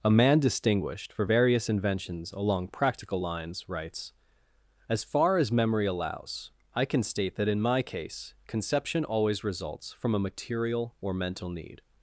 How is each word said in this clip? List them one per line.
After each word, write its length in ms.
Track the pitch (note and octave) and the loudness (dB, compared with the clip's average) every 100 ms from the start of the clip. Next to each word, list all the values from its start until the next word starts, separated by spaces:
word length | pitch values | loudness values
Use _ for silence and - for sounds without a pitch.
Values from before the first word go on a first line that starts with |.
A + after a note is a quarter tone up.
A 60 | G#2+ | 6
man 300 | A2 B2+ D#3 | 6 8 6
distinguished 720 | C3+ - A#2 G2+ D2 - - | 4 2 2 2 0 -8 -10
for 120 | - | -4
various 460 | F#2+ A#2 B2 A#2+ - | 2 4 6 4 2
inventions 600 | G#2 G2+ G2 - F2 E2 | 0 0 -2 -4 -8 -8
along 380 | F#2+ G#2 F#2 F2+ | -2 0 0 -2
practical 520 | - C3+ - - F#2+ | 0 -2 -2 -4 -4
lines, 480 | F2+ E2+ E2 F2 - | -2 -4 -6 -10 -8
writes: 460 | E2+ D#2+ - - _ _ _ _ _ _ _ - | -8 -6 -12 -16 _ _ _ _ _ _ _ -2
"As 140 | A2 | -2
far 340 | - C#3+ E3+ F#3+ | 0 2 4 4
as 140 | A#2 | 2
memory 340 | A#2 A2+ A2 G2+ | 2 2 2 0
allows, 640 | F2+ D#2+ - - - - _ _ | 0 -4 -6 -10 -14 -14 _ _
I 100 | B2 | -4
can 200 | C3+ C#3 | 0 0
state 320 | A2 - F#2+ - | 0 -2 -2 0
that 120 | G#2 | 0
in 140 | G#2 | 2
my 220 | A2+ C3 | 2 0
case 500 | B2+ F2+ D#2 - - _ - | -2 -6 -8 -12 -16 _ -6
conception 580 | A2+ - C#3+ - E3 D3+ | -6 0 -2 0 -4 0
always 380 | A2 G#2+ G#2 | 2 2 0
results 500 | G#2+ F#2 E2 - - - | -4 -4 -6 -8 -14 -4
from 160 | B2 G#2 | 0 2
a 40 | |
material 760 | G2 - - A#2 A#2 A#2 A#2 _ | 0 -4 -6 -2 0 -2 -4 _
or 140 | G2 | -4
mental 340 | F#2 F#2 F#2 F2+ | -2 -2 -4 -6
need. 360 | E2+ E2+ - _ _ | -8 -10 -18 _ _